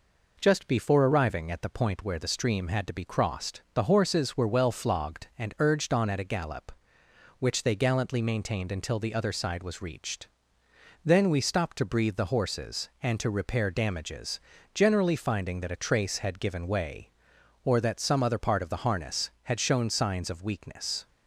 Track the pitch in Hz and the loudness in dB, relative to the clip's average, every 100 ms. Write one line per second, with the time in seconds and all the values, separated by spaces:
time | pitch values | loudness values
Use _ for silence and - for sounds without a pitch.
0 | _ _ _ _ 196 190 - 120 - 147 | _ _ _ _ 4 4 2 0 4 6
1 | 135 147 123 90 82 85 - - 113 95 | 6 6 4 0 -4 -6 -6 -2 0 0
2 | 101 85 82 - 127 101 90 107 95 90 | -4 -4 -4 -2 0 0 0 -2 -4 -8
3 | 87 - 98 57 - - _ - 110 202 | -4 0 0 -2 -10 -12 _ -2 4 4
4 | 190 175 131 - 113 120 127 - 123 87 | 4 0 0 0 2 4 2 2 0 0
5 | 76 - - - 110 - 151 151 - 123 | -2 -8 -18 -8 -8 0 2 2 0 0
6 | 110 98 95 101 78 65 - - _ _ | 0 -2 -4 -4 -4 -10 -12 -20 _ _
7 | _ - - _ 127 - 127 101 127 131 | _ -20 -20 _ -2 0 -2 2 2 2
8 | 123 123 113 110 - 104 90 98 - 113 | 0 0 0 -2 -2 -4 -2 -4 -2 -2
9 | 110 113 107 - 110 87 90 - 90 - | -2 -2 -2 -4 -4 -4 -8 -8 -10 -10
10 | - - - _ _ _ _ _ - - | -10 -10 -12 _ _ _ _ _ -20 -8
11 | 156 175 196 147 - 185 170 - 104 117 | 4 6 6 2 2 0 -2 -4 0 2
12 | 110 98 104 127 90 - 55 - - _ | 0 0 -2 0 -2 -4 -8 -10 -10 _
13 | 127 110 120 101 - 123 101 87 110 87 | -2 -2 0 -2 -2 0 0 0 -2 -2
14 | 76 80 - - - - _ - 208 214 | -8 -10 -10 -10 -12 -20 _ 4 6 6
15 | 180 160 - 107 90 90 87 87 - 120 | 2 2 0 0 0 -4 -4 -6 0 0
16 | 98 - 98 90 104 90 85 101 78 67 | 2 -2 -4 -2 -4 -4 -2 -2 -2 -8
17 | - _ _ _ _ _ 139 120 110 - | -16 _ _ _ _ _ 2 2 2 -2
18 | - 139 120 113 - 101 85 87 127 95 | 0 2 2 0 0 0 0 -2 -2 -2
19 | 69 - - _ - 117 - 131 117 - | -4 -6 -6 _ -6 -2 0 2 0 0
20 | 110 92 87 87 98 98 - - - - | 0 -2 -4 -6 -6 -6 -10 -12 -8 -8
21 | - _ | -10 _